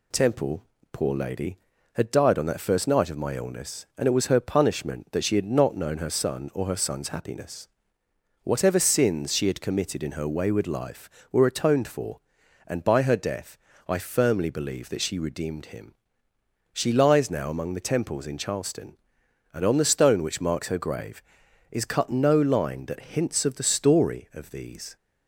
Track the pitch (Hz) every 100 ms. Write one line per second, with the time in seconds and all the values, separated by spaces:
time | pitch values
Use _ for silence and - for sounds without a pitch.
0 | _ - 127 - 69 80 _ _ _ -
1 | 73 69 64 64 80 92 _ _ _ -
2 | 113 143 139 85 78 - - 92 - 139
3 | 82 76 71 67 62 62 - - - -
4 | 131 123 - 127 - 147 143 - 76 62
5 | - 87 - 104 98 131 139 - 78 78
6 | 80 - 90 64 69 - 95 87 - 67
7 | 71 - - 65 - - - _ _ _
8 | _ _ _ _ - 120 190 180 - -
9 | 120 78 71 - 98 92 - 95 90 -
10 | 73 76 76 78 95 104 87 69 64 -
11 | - - _ 123 127 - 156 143 107 -
12 | 110 107 _ _ _ _ - 87 107 120
13 | 131 113 85 60 - - _ _ - 90
14 | - - 123 107 82 76 71 64 60 -
15 | - 92 78 - 80 78 - - 52 _
16 | _ _ _ _ _ _ _ - 120 117
17 | 143 147 131 80 69 82 82 92 - 131
18 | 113 71 73 71 - 101 - - - _
19 | _ _ _ _ _ - 95 139 147 -
20 | 147 101 78 - 87 85 - 92 82 64
21 | 53 - _ _ _ _ _ 120 - -
22 | - 127 147 151 143 123 73 65 67 -
23 | - 151 170 - 143 - - - 139 160
24 | 87 62 - - 73 69 60 - - -
25 | _ _